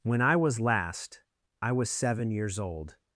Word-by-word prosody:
"When 120 +1 +1
I 125 +7 +6
was 155 -8 +2
last, 115 -8 -1 0.4
I 110 - 0
was 125 -2 +1
seven 120 -1 -1
years 105 -2 -3
old. 80 -6 -8
115 Hz, 170 wpm, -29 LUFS, 105-125 Hz, 0.4 s, I